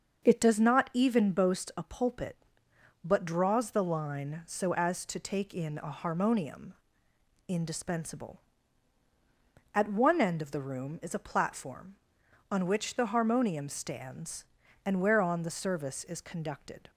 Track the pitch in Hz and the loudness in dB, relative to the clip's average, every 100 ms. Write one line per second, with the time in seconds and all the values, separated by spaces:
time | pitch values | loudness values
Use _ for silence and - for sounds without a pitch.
0 | _ _ 247 233 226 214 226 254 - 247 | _ _ 4 6 4 6 6 4 2 2
1 | 262 240 202 175 185 185 - - - - | 4 6 4 4 2 2 -6 -10 -12 -4
2 | 247 240 147 - _ _ _ _ - _ | -4 -2 -10 -10 _ _ _ _ -20 _
3 | 165 202 175 170 185 220 220 214 180 160 | 0 0 2 2 4 2 2 0 0 -2
4 | 151 143 143 160 165 - 185 170 175 180 | -2 -4 -6 -8 -10 -4 -2 2 0 -2
5 | - 175 - 196 202 185 156 151 151 139 | -8 -10 -4 -4 -4 -6 -6 -6 -8 -6
6 | 175 165 208 233 147 - 180 - _ _ | -4 0 2 2 0 -10 -16 -20 _ _
7 | _ _ _ _ - 175 160 160 - 170 | _ _ _ _ -6 -4 -2 -6 -4 -4
8 | 151 143 - - _ _ _ _ _ _ | -4 -12 -14 -16 _ _ _ _ _ _
9 | _ _ _ _ _ _ _ 202 208 202 | _ _ _ _ _ _ _ 0 0 4
10 | 269 339 202 165 147 151 135 131 135 156 | 4 6 2 0 -4 -6 -4 -6 -6 -8
11 | 151 208 - 202 175 - 139 - 190 - | -8 -8 -2 0 0 -2 -14 -14 -18 -20
12 | _ _ _ _ _ 196 180 214 - - | _ _ _ _ _ -2 2 0 0 -2
13 | 226 233 220 240 233 151 143 - - 123 | 0 2 2 2 2 -2 -6 -8 -8 -8
14 | 131 127 165 - - _ _ _ - 190 | -10 -12 -12 -12 -16 _ _ _ -2 2
15 | 196 220 175 170 165 - 196 175 139 - | 4 4 4 0 -4 -4 -4 -2 -4 -8
16 | - 170 - 170 156 135 - - - | -10 -12 -8 -8 -6 -8 -12 -18 -18